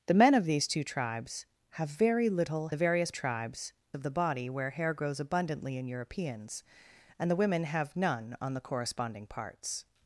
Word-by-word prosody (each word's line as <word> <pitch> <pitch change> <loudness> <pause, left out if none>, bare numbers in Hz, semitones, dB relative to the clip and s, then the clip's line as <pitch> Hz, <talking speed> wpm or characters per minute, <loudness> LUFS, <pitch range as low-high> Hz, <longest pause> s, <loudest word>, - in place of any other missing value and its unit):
The 170 - +6
men 245 +7 +11
of 245 -8 +6
these 145 -3 +3
two 155 0 0
tribes 115 -4 -4 0.3
have 160 -2 -4
very 230 +9 +4
little 160 -5 0
the 150 - -2
various 175 +1 +3
tribes 115 -4 -4 0.2
of 145 - -8
the 145 - -1
body 145 -5 0
where 135 +1 -3
hair 160 +3 -1
grows 145 -2 -3
abundantly 150 -3 -2
in 130 0 -5
Europeans, 125 - -7 0.5
and 165 +2 0
the 175 - +4
women 180 -5 +3
have 150 -1 -2
none 120 -11 -1
on 130 +1 -3
the 130 - -4
corresponding 120 -4 -4
parts. - - -6
150 Hz, 180 wpm, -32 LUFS, 130-170 Hz, 0.5 s, men